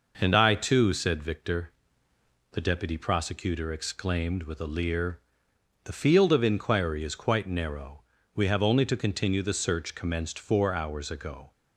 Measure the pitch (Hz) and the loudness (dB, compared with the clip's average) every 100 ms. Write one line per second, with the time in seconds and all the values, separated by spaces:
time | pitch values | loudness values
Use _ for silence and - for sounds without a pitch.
0 | _ - 95 101 110 104 - 131 107 87 | _ -2 4 6 6 2 2 4 4 2
1 | 92 80 76 76 - 87 85 _ _ _ | -2 -2 -4 -6 -4 -4 -6 _ _ _
2 | _ _ _ _ _ - 87 87 87 82 | _ _ _ _ _ -4 -2 -2 -2 -4
3 | - 87 - 85 95 82 80 80 - - | 0 0 -2 -6 -4 -4 -4 -6 -8 -6
4 | 92 87 85 92 78 76 80 80 85 85 | -2 -2 -2 -4 -6 -8 -4 -2 -2 0
5 | 87 87 _ _ _ _ _ _ - - | -2 -6 _ _ _ _ _ _ -14 -2
6 | 143 175 190 147 113 104 - 107 85 76 | 4 6 6 4 4 0 2 2 2 -2
7 | 78 - - 113 95 87 80 71 69 71 | -6 -4 0 0 0 -4 -4 -6 -12 -16
8 | _ _ _ - 98 101 104 127 131 123 | _ _ _ -2 2 4 4 4 2 0
9 | 107 - 104 95 95 95 - 85 - - | -2 0 0 0 -2 -2 0 -2 -4 -6
10 | 87 82 82 - - 107 98 90 78 76 | -4 -4 -6 -10 0 2 2 0 -4 -6
11 | 73 78 78 69 69 _ _ | -8 -8 -10 -12 -18 _ _